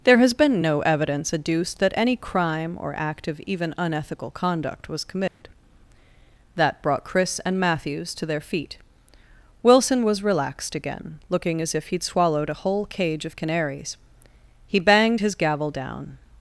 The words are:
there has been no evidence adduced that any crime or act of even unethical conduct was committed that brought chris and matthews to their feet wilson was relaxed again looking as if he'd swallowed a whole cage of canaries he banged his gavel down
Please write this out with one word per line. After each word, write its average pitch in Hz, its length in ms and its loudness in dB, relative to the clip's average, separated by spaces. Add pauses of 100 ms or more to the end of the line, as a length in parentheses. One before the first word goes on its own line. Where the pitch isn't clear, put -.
there 247 160 8
has 247 140 6
been 247 300 4
no 156 200 2
evidence 151 520 0
adduced 165 460 -2
that 190 180 4
any 240 180 2
crime 165 640 -2
or 147 160 -8
act 151 320 -6
of 156 140 -6
even 170 360 -4
unethical 156 540 -4
conduct 170 560 -4
was - 160 -8
committed - 460 -6 (1040)
that 156 260 0
brought 143 220 0
chris - 420 -2
and 185 140 0
matthews 165 560 -2
to - 100 -6
their 156 140 -2
feet - 380 -6 (840)
wilson 247 440 6
was 208 180 0
relaxed 160 500 -2
again 151 460 -10 (100)
looking 175 320 0
as 165 140 -4
if 156 120 -4
he'd 175 160 -4
swallowed 151 460 2
a 151 120 -8
whole 202 240 -2
cage 160 400 -4
of 160 100 -10
canaries 156 600 -4 (720)
he - 120 0
banged 214 420 4
his 202 160 -2
gavel 151 360 -2
down 135 480 -10 (220)